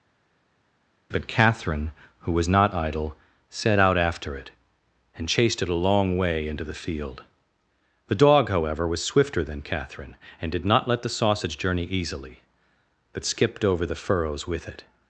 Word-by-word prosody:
But -, -, -4 dB
Catherine, 95 Hz, -9 st, +2 dB, 0.3 s
who 90 Hz, -, -5 dB
was 85 Hz, 0 st, +1 dB
not 100 Hz, +1 st, +5 dB
idle, 80 Hz, -2 st, -4 dB, 0.3 s
set 105 Hz, -3 st, +1 dB
out 95 Hz, -2 st, +6 dB
after 85 Hz, -4 st, -1 dB
it, 65 Hz, -, -14 dB, 0.6 s
and 80 Hz, -, -8 dB
chased 115 Hz, +3 st, +3 dB
it 95 Hz, -, -1 dB
a 90 Hz, -, -1 dB
long 95 Hz, +1 st, +2 dB
way 80 Hz, -4 st, -1 dB
into 75 Hz, -1 st, -6 dB
the -, -, -9 dB
field; 75 Hz, -6 st, -8 dB, 0.8 s
the -, -, 0 dB
dog, 145 Hz, -3 st, +7 dB
however, 85 Hz, -3 st, -1 dB
was 85 Hz, 0 st, -2 dB
swifter 140 Hz, -7 st, +2 dB
than 75 Hz, -2 st, -9 dB
Catherine -, -, -8 dB, 0.2 s
and 80 Hz, -, -6 dB
did 90 Hz, -1 st, -4 dB
not 105 Hz, +5 st, +4 dB
let 120 Hz, -1 st, 0 dB
the 120 Hz, -, -3 dB
sausage 105 Hz, -8 st, 0 dB
journey 90 Hz, -1 st, -1 dB
easily, 80 Hz, -8 st, -6 dB, 0.7 s
but -, -, -9 dB
skipped -, -, 0 dB
over 90 Hz, -3 st, +2 dB
the -, -, -5 dB
furrows 80 Hz, -7 st, -2 dB
with -, -, -6 dB
it. -, -, -14 dB
85 Hz, 165 wpm, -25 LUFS, 80-100 Hz, 0.8 s, dog